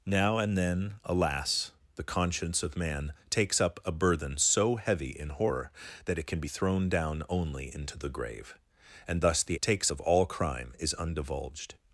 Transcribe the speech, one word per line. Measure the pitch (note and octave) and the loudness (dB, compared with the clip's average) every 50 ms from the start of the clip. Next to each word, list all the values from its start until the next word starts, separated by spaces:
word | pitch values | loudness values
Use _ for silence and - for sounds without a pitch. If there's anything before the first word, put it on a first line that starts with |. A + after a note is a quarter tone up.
| _ | _
Now | - G2 F#2+ G2 G#2 A2 A2+ | 2 2 4 4 4 4 2
and | G#2+ G#2 G2+ | 2 2 2
then, | F#2 F2+ F2 F2+ F2+ G2 G2+ G2+ - - | 2 2 2 2 0 -2 -4 -6 -8 -4
alas, | - D#2+ F2+ E2+ D2+ C#2 C#2+ C#2+ - - - - - - _ _ _ _ | 0 2 4 4 4 2 -2 -2 0 -2 -2 -2 -6 -12 _ _ _ _
the | - D2+ | -10 -8
conscience | - - F2+ F2 F2 E2+ - - E2+ E2+ - - | -2 0 2 2 2 0 -2 -4 -2 -2 -2 -2
of | E2+ - | -2 -4
man | F2 E2+ D#2+ D2 D2 D2 D2 - _ _ _ | -2 -2 -2 -2 -2 -4 -6 -8 _ _ _
takes | - A#2 G#2 F#2+ - - | 0 0 2 2 2 2
up | F#2+ F2 - - - | 2 2 0 -4 -6
a | F#2+ | -6
burthen | D#2+ D#2+ F#2+ F2+ E2+ D2+ - C#2 C#2 | -2 2 4 4 4 2 0 -6 -2
so | C#2 - - - G#2 G2+ A#2 B2 | 0 2 4 4 4 4 2 2
heavy | A#2 - A2+ G2+ D#2 C#2 C2 | 0 0 -2 -2 -2 -2 -8
in | B1 - D2+ D2+ | -8 -8 -8 -10
horror | C#2+ - A2 A2 C2+ C2 B1+ - _ - - - - - - | -2 0 0 0 0 -2 -4 -8 _ -18 -16 -16 -16 -8 -4
that | - F2+ | -4 -2
it | E2 D#2+ | -2 -2
can | - F#2+ E2 | -4 -4 -4
be | D2 | -4
thrown | C#2+ - - G2 F#2+ F#2+ F#2+ F#2+ F#2 | -4 -4 0 0 2 2 2 2 2
down | F#2+ E2+ D#2+ D#2 D#2 D#2 D#2+ - | 2 2 0 0 -4 -4 -4 -2
only | F2+ F2+ E2+ D2+ C#2 C2+ C2+ C2+ C#2 | -2 0 0 -2 -4 -6 -8 -8 -8
into | D2 D2 C#2 - C#2+ | -8 -8 -8 -8 -6
the | C#2+ C#2+ | -8 -6
grave. | C2+ C#2 A#1+ A#1 A1 G1+ G1+ - - _ _ _ _ _ - - - - - - | -4 -6 -6 -6 -8 -12 -14 -18 -20 _ _ _ _ _ -20 -20 -20 -16 -8 -4
And | E2+ E2+ | 0 4
thus | E2 E2+ D#2+ - | 4 4 4 4
the | - - F2 D2+ | 0 0 -2 0
takes | - - G#2+ G2 - - | 2 2 2 2 2 -2
of | D2+ C#2 | -2 0
all | - E2 F2 F2+ F#2 | 2 6 6 6 6
crime | F2+ - - F#2+ D#2 B1+ B1 B1 B1 - - | 4 2 -2 0 0 0 -4 -8 -10 -8 -4
is | E2 D2+ - | -4 -2 -2
undivulged. | - E2+ E2+ E2 D2+ C#2+ C#2+ - C#2 C#2 C2+ C#2+ - - - - _ _ _ | -2 -4 -2 -2 -4 -2 -4 -4 -6 -6 -8 -10 -12 -14 -14 -16 _ _ _